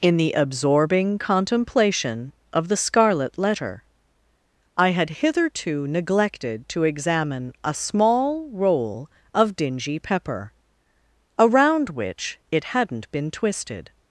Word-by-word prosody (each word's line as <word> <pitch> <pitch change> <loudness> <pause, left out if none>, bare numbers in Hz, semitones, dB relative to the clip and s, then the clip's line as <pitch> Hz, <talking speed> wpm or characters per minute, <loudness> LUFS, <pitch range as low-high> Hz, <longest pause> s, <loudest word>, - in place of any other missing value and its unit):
In 175 -1 +5
the 160 -1 +1
absorbing 150 +8 +2
contemplation 190 - +1 0.2
of 165 +1 -1
the 210 - +1
scarlet 195 - +3
letter, 205 +3 -2 0.9
I 180 +1 +5
had 170 -3 0
hitherto 300 - -1
neglected 170 - -2
to 170 -2 -2
examine 150 -5 -1
a 150 0 -2
small 255 - +1
roll 155 - -1 0.2
of 215 -1 +3
dingy 145 -1 -4
pepper, 160 - -5 0.8
around 275 +6 +5
which 475 0 -6
it 160 -2 0
hadn't 220 - -3
been 150 0 -4
twisted. 205 +5 -5
175 Hz, 110 wpm, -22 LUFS, 145-215 Hz, 0.9 s, In